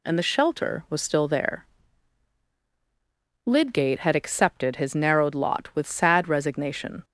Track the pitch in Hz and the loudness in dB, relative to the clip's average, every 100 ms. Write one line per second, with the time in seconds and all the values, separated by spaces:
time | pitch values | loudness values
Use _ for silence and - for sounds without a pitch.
0 | - 165 - - 320 - - - - 151 | -2 -2 0 2 2 0 -4 -4 -6 -6
1 | - 151 151 147 - - _ _ _ _ | 0 0 0 0 -2 -6 _ _ _ _
2 | _ _ _ _ _ _ _ _ _ _ | _ _ _ _ _ _ _ _ _ _
3 | _ _ _ _ - 277 285 190 135 135 | _ _ _ _ 0 2 2 0 0 2
4 | 165 151 - - 185 _ 131 127 139 151 | 2 0 -2 0 0 _ -4 -2 -4 0
5 | 151 156 147 143 139 - - - 147 - | 2 4 2 0 -2 -2 -4 -6 -6 0
6 | 170 175 175 147 143 139 147 - - - | 4 4 2 -2 -2 -4 -6 -6 -10 -12
7 | - | -16